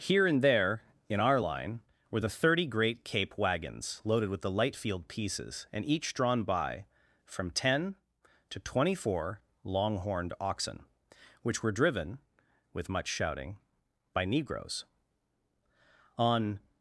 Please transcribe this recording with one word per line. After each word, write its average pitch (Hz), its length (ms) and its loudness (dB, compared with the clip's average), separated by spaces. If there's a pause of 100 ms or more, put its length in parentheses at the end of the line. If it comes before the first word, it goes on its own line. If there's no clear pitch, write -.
Here 196 240 4
and 151 160 4
there 113 400 4 (280)
in 101 100 2
our 131 200 4
line 85 440 -2 (280)
were 110 120 0
the 110 80 0
thirty 160 380 2
great 113 360 0
Cape - 340 -2
wagons 87 680 -2
loaded 110 240 2
with 95 140 -4
the 98 80 -2
light 113 260 0
field 92 320 -6
pieces 92 640 -6
and 104 120 -4
each 156 300 -2
drawn 123 300 2
by 82 400 -2 (400)
from 90 260 -6
ten 147 460 0 (540)
to 98 100 -10
twenty 160 340 2
four 95 460 -2 (240)
long 98 320 2
horned 90 420 -2
oxen, - 460 -6 (560)
which 117 220 -2
were 110 100 2
driven, 113 460 2 (560)
with 87 160 -6
much 92 180 -2
shouting, 80 480 -4 (560)
by 92 140 0
Negroes. 95 580 -4 (1300)
On 113 420 2 (200)